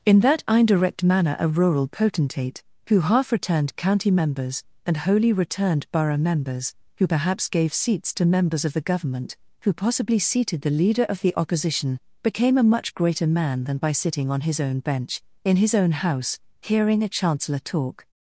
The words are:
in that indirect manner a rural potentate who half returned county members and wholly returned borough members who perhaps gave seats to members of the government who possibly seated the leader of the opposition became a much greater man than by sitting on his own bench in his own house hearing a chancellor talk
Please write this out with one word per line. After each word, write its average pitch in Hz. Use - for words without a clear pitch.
in 202
that 277
indirect 214
manner 180
a -
rural 156
potentate 139
who 202
half 214
returned 160
county 196
members 139
and 165
wholly 208
returned 185
borough 151
members 135
who 196
perhaps 170
gave 160
seats -
to 180
members 170
of 147
the 160
government 135
who 196
possibly 226
seated 196
the 151
leader 202
of 185
the 180
opposition 156
became 247
a 254
much 220
greater 170
man 147
than 139
by 151
sitting 143
on 139
his 151
own 135
bench 131
in 185
his 208
own 185
house 143
hearing 214
a 202
chancellor 147
talk 131